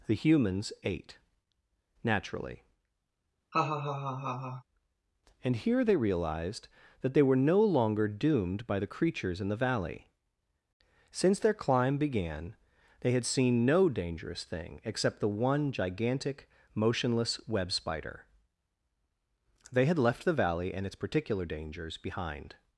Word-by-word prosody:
The 110 - +3
humans 115 -10 +3
ate. - - -6 0.8
Naturally. 65 -1 -3 2.8
And 125 -1 +1
here 240 - +2
they 215 -5 +5
realized 85 -2 -2 0.3
that 130 0 -2
they 150 - +8
were 135 -1 +5
no 155 +10 +5
longer 110 - +3
doomed 105 - 0
by 100 -2 -1
the 100 - -2
creatures 100 - -2
in 100 - -3
the 105 - -1
valley. 130 +1 -2 1.0
Since 190 +2 +3
their 220 -2 +4
climb 135 -6 +2
began 90 - -3 0.4
they 125 - +1
had 125 -2 +1
seen 120 -2 +3
no 175 +6 +6
dangerous 85 - -6
thing - - -10
except - - -2
the - - +1
one 135 +7 +1
gigantic, 120 +8 -3 0.3
motionless 115 +1 +1
web 100 -6 -2
spider. 95 - -4 1.4
They 125 0 +4
had 175 +4 +2
left 120 -1 +2
the 185 - +3
valley 90 - 0
and 95 +2 -6
its 95 +1 -9
particular 150 -8 -2
dangers 80 0 -9
behind. - - -8
115 Hz, 125 wpm, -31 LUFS, 95-140 Hz, 2.8 s, they